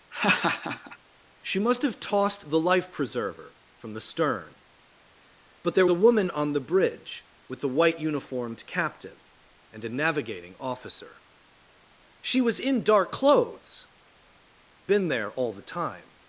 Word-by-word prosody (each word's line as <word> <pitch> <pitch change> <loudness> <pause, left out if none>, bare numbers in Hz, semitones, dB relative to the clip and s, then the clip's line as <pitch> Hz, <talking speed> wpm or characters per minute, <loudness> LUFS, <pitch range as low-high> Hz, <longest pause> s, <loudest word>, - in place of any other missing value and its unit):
She 190 - 0
must 245 +3 +2
have 275 -7 -1
tossed 200 -5 +1
the 160 - +4
life 180 +2 +2
preserver 140 -9 -6 0.2
from 110 -2 -13
the 110 - -8
stern. - - -2 1.1
But 175 -1 -1
there 185 -1 +6
a - - +6
woman 210 0 +5
on 150 -1 -2
the 145 - 0
bridge 180 +8 -1 0.2
with 130 0 -10
the 140 - -2
white 165 +4 +3
uniformed 130 -6 -5
captain - - -5 0.5
and 110 +1 -15
a 115 - -5
navigating 135 - -3
officer. 125 -1 -9 1.0
She 260 - +4
was 235 -3 +2
in 260 -3 +1
dark 205 -4 +4
clothes! 470 - +2 1.0
Been 200 -3 +3
there 105 -7 -2
all 125 -3 -3
the 100 - -16
time. - - -6
165 Hz, 135 wpm, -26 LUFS, 130-205 Hz, 1.1 s, there